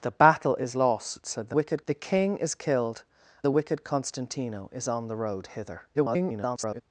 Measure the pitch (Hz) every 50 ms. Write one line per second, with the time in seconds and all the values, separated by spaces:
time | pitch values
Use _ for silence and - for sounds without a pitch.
0 | - 123 - _ 151 156 156 - - 147 120 - 127 120 123 131 131 127 113 104
1 | - - - - - - - 117 110 113 - 151 151 - 165 147 _ - 147 _
2 | - - 196 190 190 196 202 - - 156 - _ - 156 139 123 120 113 113 -
3 | - _ _ _ _ _ _ _ - 143 139 151 147 - 160 143 _ - 147 139
4 | 127 - - 135 127 - - 143 127 120 107 101 98 - - 127 117 127 117 117
5 | 117 113 110 110 113 107 101 95 92 - - 113 104 - 87 - - _ _ 147
6 | 143 123 117 180 185 185 117 104 101 123 123 120 - 110 104 120 _ _